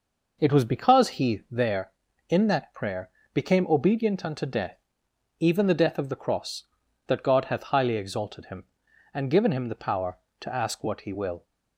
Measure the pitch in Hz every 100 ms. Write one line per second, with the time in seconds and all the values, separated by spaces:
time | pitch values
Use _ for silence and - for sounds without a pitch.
0 | _ _ _ _ 151 143 117 123 - 262
1 | 214 - 127 104 _ 120 120 98 92 _
2 | _ _ _ 170 220 160 - - 113 92
3 | 92 _ _ 147 - 185 175 151 175 226
4 | 220 190 165 151 143 120 90 - _ _
5 | _ _ _ _ 165 170 196 160 160 -
6 | 139 135 - 95 - - _ _ _ _
7 | - 127 143 131 - 120 - 139 123 110
8 | 98 110 104 - - 92 - _ _ _
9 | _ 147 135 170 226 127 120 110 - 98
10 | 92 - _ _ - 127 110 - 110 98
11 | - 98 95 87 _ _ _